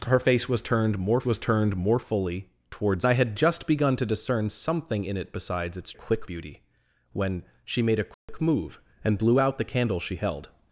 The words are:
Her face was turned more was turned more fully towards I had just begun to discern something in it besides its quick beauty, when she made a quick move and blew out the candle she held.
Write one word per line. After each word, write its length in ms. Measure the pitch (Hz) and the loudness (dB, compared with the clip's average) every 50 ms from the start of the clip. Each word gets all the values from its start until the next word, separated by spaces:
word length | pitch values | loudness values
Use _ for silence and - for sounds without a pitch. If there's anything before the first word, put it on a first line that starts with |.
| - | 2
Her 140 | - 127 127 | 2 2 4
face 300 | - 131 127 120 - - | 6 4 4 4 2 2
was 120 | 123 113 | 0 -2
turned 360 | - - 123 113 110 110 104 | 2 2 2 4 4 2 2
more 240 | 95 92 101 117 123 - | 0 0 2 2 2 2
was 120 | 127 113 - | 0 0 0
turned 380 | - - 113 107 107 104 98 | 2 0 2 4 4 2 2
more 240 | 90 87 101 117 123 | 2 2 2 2 0
fully 520 | - - 110 101 95 90 87 92 95 _ _ _ _ _ | 0 0 0 0 0 0 -4 -6 -8 _ _ _ _ _
towards 340 | - - 104 101 95 87 120 | -8 -2 0 0 2 2 2
I 80 | 123 123 | 2 4
had 220 | 127 127 117 104 | 4 2 0 2
just 300 | 101 151 165 165 - - | 2 2 2 2 0 -2
begun 300 | - 156 143 147 139 131 | -2 0 2 2 0 2
to 80 | 123 131 | 0 0
discern 440 | 107 110 - - - 127 113 107 104 | -2 -2 -2 0 -2 0 0 0 -2
something 540 | - - - - 170 165 151 - 113 104 98 | -2 -2 -2 -2 -2 -2 -2 -4 -4 -4 -2
in 120 | 90 98 | -4 -4
it 160 | 95 85 - | -6 -6 -6
besides 460 | - 92 - - 92 87 87 87 85 | -8 -8 -6 -4 -4 -4 -4 -6 -8
its 140 | 92 - - | -8 -10 -10
quick 380 | - - - - 113 - - | -14 -14 -2 -2 -2 -2 -2
beauty, 380 | - 87 85 78 76 71 - _ _ _ _ _ _ _ _ _ _ _ | -8 -8 -10 -10 -12 -16 -18 _ _ _ _ _ _ _ _ _ _ _
when 300 | 101 98 95 95 87 - _ _ _ _ | -2 -2 -2 -2 -4 -8 _ _ _ _
she 180 | - - 127 | -4 -2 0
made 180 | 113 113 110 104 | 2 2 2 0
a 40 | 101 | 0
quick 380 | - - _ _ - - - | -6 -10 _ _ -14 -6 -2
move 380 | 160 165 151 110 82 73 - - _ _ _ _ - | 0 0 0 0 -2 -6 -12 -18 _ _ _ _ 0
and 140 | 107 107 | 0 0
blew 220 | 98 110 113 120 135 | 2 4 4 4 4
out 180 | 135 135 135 | 2 2 0
the 60 | - 117 | -4 -6
candle 360 | - - 127 123 110 98 85 | -4 -2 -2 0 0 -2 -4
she 180 | - - 92 | -4 -6 -6
held. 320 | 87 104 98 78 71 73 - _ _ _ _ | -4 -4 -4 -4 -6 -12 -16 _ _ _ _